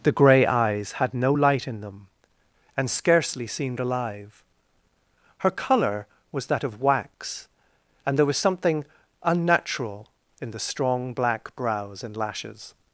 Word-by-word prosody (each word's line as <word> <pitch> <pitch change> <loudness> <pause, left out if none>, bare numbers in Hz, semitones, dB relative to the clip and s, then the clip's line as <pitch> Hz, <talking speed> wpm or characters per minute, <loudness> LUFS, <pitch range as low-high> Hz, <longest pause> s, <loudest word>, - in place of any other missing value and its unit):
The 150 - +5
grey 135 -2 +8
eyes 105 -5 +1
had 130 -2 -1
no 130 +1 +2
light 140 -2 +3
in 110 -5 -8
them, 100 -1 -14 0.7
and 130 -2 0
scarcely 160 -8 +2
seemed 125 +1 -5
alive. 115 -5 -4 1.1
Her 190 - +3
colour 195 - +1 0.3
was 135 -2 -5
that - - -1
of 115 -6 -5
wax, 140 0 -1 0.6
and 140 0 0
there 150 - +6
was 145 -2 0
something 175 -6 +1 0.4
unnatural 165 - +1 0.3
in 120 -5 -8
the 110 - -11
strong 125 -2 -1
black 120 -2 -2
brows 105 -5 -4
and 110 -3 -10
lashes. 110 -2 -7
125 Hz, 140 wpm, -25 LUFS, 110-140 Hz, 1.1 s, grey